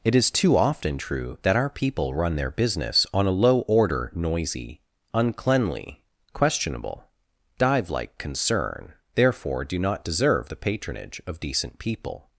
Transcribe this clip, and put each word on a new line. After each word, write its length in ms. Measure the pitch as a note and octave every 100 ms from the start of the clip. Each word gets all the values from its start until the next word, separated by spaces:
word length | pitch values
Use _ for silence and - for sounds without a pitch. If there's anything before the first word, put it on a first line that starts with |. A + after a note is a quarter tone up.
It 120 | A2
is 160 | B2+ -
too 260 | - F#3 G#2
often 400 | A#2+ D3+ D#3 C#2+
true 400 | - C2+ B1 C2
that 120 | F#2+
our 140 | G#2 C#3
people 460 | - C3+ - C2+
run 200 | C#2+ E2+
their 140 | D#2 C2+
business 560 | - A2+ F2 A#1 - -
on 140 | G2 G2
a 40 |
low 280 | F#2 A#2+ B2+
order 500 | - A2 G2+ C2 A#1+
noisy, 640 | E2+ E2 E2+ D#2 B1+ A#1 - _ _ _
uncleanly, 880 | A2+ A#2 - - C3 G2+ A#1+ - - _ _ _
questionable, 720 | - D3 - - B1 G#1 G1+ _ _ _ _ _ _
dive 320 | B2+ C3+ F2
like 280 | C2+ A#1 -
concern 760 | D2+ C#2 - A2 A1 G1+ - - _
therefore 500 | - B2+ - - C2
do 120 | C#2+ F2+
not 260 | F#2+ G2+
deserve 460 | - E2 C#3 D#2+ -
the 80 | -
patronage 680 | - G#2+ - A1 G1+ - -
of 140 | E2
decent 400 | D2+ C#2 C2+ -
people. 480 | A2+ A2 - - _